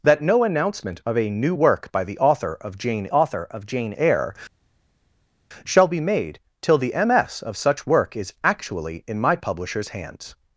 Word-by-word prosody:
that 150 0 +6
no 200 +11 +4
announcement 150 - -2
of 115 0 -2
a 115 -3 +1
new 120 +12 -1
work 180 - +2
by - - -1
the - - -10
author - - +2
of 100 -2 -11
'Jane 105 -2 -4
author - - +1
of 110 -2 -12
Jane 115 -2 -5
Eyre' - - +1 1.3
shall 185 0 +6
be 170 -2 -3
made 205 +6 -2 0.2
till 160 -3 +4
the 125 -2 -3
M 210 +7 +1
S. 245 - +2
of 115 -3 -9
such 145 +7 0
work - - +2
is - - -8
actually 80 +1 -2
in 110 -2 -6
my 170 +10 +3
publisher's 95 - -6
hands. - - -12
125 Hz, 180 wpm, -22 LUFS, 105-170 Hz, 1.3 s, that